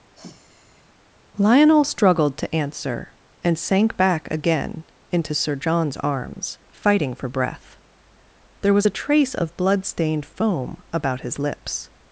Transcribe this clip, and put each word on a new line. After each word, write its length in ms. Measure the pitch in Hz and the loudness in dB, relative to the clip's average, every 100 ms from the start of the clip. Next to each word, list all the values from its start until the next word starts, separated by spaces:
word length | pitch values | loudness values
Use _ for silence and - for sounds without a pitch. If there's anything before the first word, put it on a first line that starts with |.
| _ - 175 - _ _ _ _ _ _ _ _ _ - | _ -20 -20 -20 _ _ _ _ _ _ _ _ _ 0
Lionel 460 | 202 254 302 311 | 4 6 8 6
struggled 540 | 285 - 196 170 147 - | 2 2 4 4 0 0
to 180 | - | -4
answer, 580 | 160 151 - 135 120 - _ _ _ | -2 -4 -6 -6 -6 -10 _ _ _
and 160 | 175 165 | -2 -2
sank 380 | - 196 226 - | 0 2 2 2
back 300 | 185 165 - | 0 0 -4
again 540 | - 165 156 - - - _ _ | -2 0 0 -2 -8 -14 _ _
into 220 | 175 160 | -2 -2
Sir 220 | 151 - | -4 -2
John's 420 | 139 160 170 156 - | -2 0 0 0 -2
arms, 640 | 147 135 - - - - _ | -4 -4 -6 -10 -12 -12 _
fighting 440 | - 208 202 139 | -4 0 2 0
for 140 | 123 127 | -4 -6
breath; 500 | 135 123 - - - _ _ _ _ _ _ _ _ | -4 -4 -6 -20 -20 _ _ _ _ _ _ _ _
there 120 | 196 | 2
was 140 | 202 | 2
a 40 | 202 | 2
trace 440 | - - 302 262 | -2 0 2 2
of 240 | - 160 - | 0 -4 -2
blood 280 | 185 196 | 0 0
stained 400 | - - 156 156 | -2 -4 -2 -2
foam 580 | 147 - 220 160 123 - - | -6 -2 -2 0 -4 -10 -8
about 280 | 165 143 127 | -4 -4 -4
his 180 | 127 131 | -6 -4
lips. 500 | 143 - - - - _ _ | -4 -6 -10 -10 -12 _ _